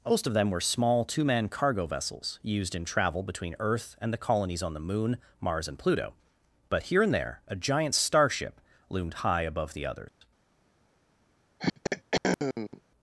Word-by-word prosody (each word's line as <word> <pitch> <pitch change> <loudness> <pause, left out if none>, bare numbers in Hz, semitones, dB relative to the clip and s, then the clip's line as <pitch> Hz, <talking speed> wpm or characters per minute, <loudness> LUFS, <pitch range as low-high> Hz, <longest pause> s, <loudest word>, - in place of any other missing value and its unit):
Most 230 -5 +3
of 135 - 0
them 105 -1 +4
were 90 -2 -1
small 120 +2 +4
two 155 - 0
man 120 -6 +3
cargo 105 -3 +1
vessels, 80 - -4
used 100 -4 -2
in 85 -2 -5
travel 90 +1 +1
between 90 -3 -7
Earth 115 +2 -1
and 115 0 -2
the 115 - -2
colonies 95 -6 0
on 85 -4 -3
the 75 - -9
Moon, 105 +9 -1 0.2
Mars, 80 -1 -2
and 70 -2 -10
Pluto, - - 0 0.6
but - - +1
here - - +5
and - - +3
there - - -2
a - - -6
giant 140 - +2
starship 150 -4 +4 0.3
loomed 90 -4 -4
high 85 - +1
above 80 -1 -4
the - - -6
others. - - -9
100 Hz, 160 wpm, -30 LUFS, 85-120 Hz, 0.6 s, here